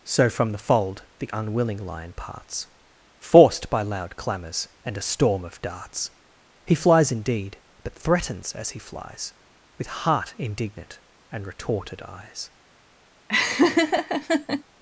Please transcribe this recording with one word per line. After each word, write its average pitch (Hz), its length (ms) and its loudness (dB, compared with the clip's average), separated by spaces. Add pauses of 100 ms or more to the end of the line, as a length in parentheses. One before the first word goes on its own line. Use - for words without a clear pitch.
So 127 260 4
from 110 220 0
the 104 60 -6
fold 101 480 0 (140)
the 117 120 -8
unwilling 110 460 -2
lion 85 360 -10
parts, - 540 -12 (520)
Forced - 500 8
by 113 140 0
loud 98 320 -8
clamours, 90 520 -6 (160)
and 104 140 -8
a 98 40 -6
storm 98 440 2
of - 160 -14
darts; - 480 -8 (560)
He - 80 4
flies 165 380 6
indeed, 107 500 -4 (220)
but - 140 -8
threatens 156 560 -2
as 113 160 -8
he - 80 -14
flies, - 560 -14 (420)
With - 120 -8
heart - 500 0
indignant 107 600 -6 (300)
and 101 160 -10
retorted - 540 -6
eyes. - 500 -14 (2250)